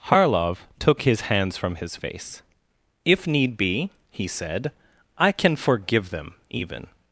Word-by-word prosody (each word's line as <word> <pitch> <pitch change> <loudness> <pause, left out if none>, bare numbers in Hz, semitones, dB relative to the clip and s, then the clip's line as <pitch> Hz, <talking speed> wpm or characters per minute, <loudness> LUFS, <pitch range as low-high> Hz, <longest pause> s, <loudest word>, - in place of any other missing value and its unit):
Harlov 90 - +4 0.2
took 150 - +3
his 115 -5 +3
hands 95 -4 0
from 90 0 -4
his 85 0 -8
face. - - -9 0.6
'If 185 +2 +5
need 135 -7 +1
be,' 100 - 0 0.2
he - - -5
said, - - -3 0.5
'I 190 +2 +6
can 185 -5 +3
forgive 115 -7 +1
them, 85 0 -9 0.2
even! - - -7
115 Hz, 145 wpm, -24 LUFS, -, 0.6 s, I